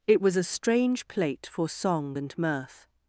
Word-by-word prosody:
It 215 - +7
was 195 -1 +3
a 185 - +3
strange 245 +6 +2
plate 160 -10 -3
for 165 -2 -2
song 155 -6 -1
and 140 -1 -7
mirth. 150 -6 -4
170 Hz, 175 wpm, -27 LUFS, 140-205 Hz, -, It